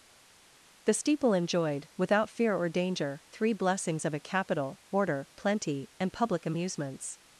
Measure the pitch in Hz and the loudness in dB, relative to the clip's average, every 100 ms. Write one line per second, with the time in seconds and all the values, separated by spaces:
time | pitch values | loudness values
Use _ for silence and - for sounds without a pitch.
0 | _ - - - - - - - - 214 | _ -20 -20 -20 -20 -20 -20 -2 0 2
1 | - 302 247 190 170 180 160 143 - - | 2 2 4 2 2 0 0 -2 -6 -4
2 | 185 208 220 - 226 180 170 180 180 180 | 2 4 2 0 2 2 0 0 0 -2
3 | 147 139 - - 220 214 185 190 - 156 | -4 -6 -16 -2 0 2 0 0 -2 -2
4 | 165 147 - 190 190 165 135 - - 196 | -2 -4 -2 -2 0 -2 -2 -6 -4 0
5 | 190 139 139 - 202 208 - 139 131 - | 0 -2 -4 -4 -2 0 -2 -4 -6 -4
6 | 185 - 233 - 165 165 180 - 139 135 | -4 -2 0 0 -2 -2 -4 -4 -6 -8
7 | - - - | -12 -14 -20